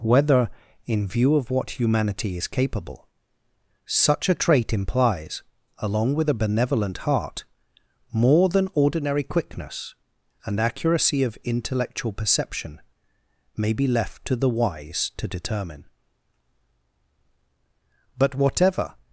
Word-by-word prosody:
Whether, 125 +1 +4 0.4
in 105 -4 -1
view 125 +9 +3
of 130 -5 -1
what 130 0 -2
humanity 110 -4 0
is 85 - -3
capable, 130 +1 -4 0.8
such 150 +6 +3
a 185 - +5
trait 135 -11 +2
implies, 105 -4 0 0.4
along 110 +6 0
with 155 0 0
a 115 -7 +1
benevolent 105 -2 0
heart, - - -2 0.7
more 145 +11 +5
than 190 +1 +1
ordinary 145 -1 +1
quickness - - -5 0.5
and 110 0 -2
accuracy 145 +3 +2
of 120 -4 -2
intellectual 120 -1 -3
perception, 95 -6 0 0.8
may 110 +1 0
be 135 +4 0
left 120 -3 -2
to 130 - 0
the 130 +2 +2
wise 85 -9 -1
to - - -5
determine. 90 -4 -6 2.3
But 135 0 +2
whatever 160 +8 +2
120 Hz, 115 wpm, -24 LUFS, 105-140 Hz, 2.3 s, a